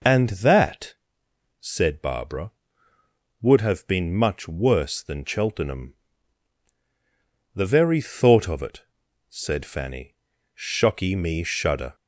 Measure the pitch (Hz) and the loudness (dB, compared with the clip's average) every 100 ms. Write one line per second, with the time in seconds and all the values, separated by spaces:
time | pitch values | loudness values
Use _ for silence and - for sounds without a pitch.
0 | 131 131 120 95 120 196 76 - - _ | 4 4 2 2 4 4 4 -4 -18 _
1 | _ _ _ _ _ _ - - 82 73 | _ _ _ _ _ _ -10 0 0 0
2 | 67 62 65 69 90 _ _ _ _ _ | -6 -6 -8 -10 -10 _ _ _ _ _
3 | _ _ _ _ 113 135 110 90 - 92 | _ _ _ _ 4 4 4 -2 -2 -2
4 | 85 95 113 95 - 82 123 98 69 - | 0 0 0 -2 -12 -2 2 2 0 -8
5 | - 71 69 - 107 - 71 65 64 _ | -8 -10 -6 -4 -4 -4 -6 -8 -12 _
6 | _ _ _ _ _ _ _ _ _ _ | _ _ _ _ _ _ _ _ _ _
7 | _ _ _ _ _ 98 95 147 165 165 | _ _ _ _ _ -4 2 4 4 0
8 | - - 123 113 - 73 65 - _ _ | -4 2 6 6 4 -6 -8 -12 _ _
9 | _ _ _ - - 73 67 - 67 65 | _ _ _ -12 -6 -6 -6 -10 -8 -12
10 | 64 _ _ _ _ - - - 113 - | -16 _ _ _ _ -16 -10 0 0 0
11 | 92 95 85 80 85 - 82 69 64 _ | -2 -2 -2 -4 -6 -4 -2 -4 -8 _